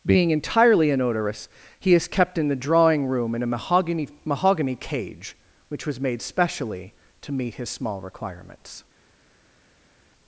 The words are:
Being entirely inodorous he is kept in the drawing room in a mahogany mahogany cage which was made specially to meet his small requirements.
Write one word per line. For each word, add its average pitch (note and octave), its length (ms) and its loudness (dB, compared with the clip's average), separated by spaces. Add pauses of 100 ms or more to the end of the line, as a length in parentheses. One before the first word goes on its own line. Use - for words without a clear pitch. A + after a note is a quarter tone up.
Being F3+ 260 4
entirely F3 580 4
inodorous A#2 580 -2 (320)
he F#3+ 140 4
is E3+ 140 4
kept - 300 0
in D#3 100 0
the C#3+ 80 0
drawing D3+ 500 2
room A#2+ 300 -2
in A#2+ 80 -2
a A#2+ 40 -2
mahogany D#3+ 600 -2 (160)
mahogany D#3 500 0
cage G2+ 640 -8 (320)
which D3 160 -8
was C3+ 140 -4
made B2+ 220 -2
specially G#2+ 720 -4 (280)
to - 100 -10
meet B2+ 240 -4
his A#2+ 140 -8
small G#2+ 320 -6
requirements. F#2 840 -12 (1400)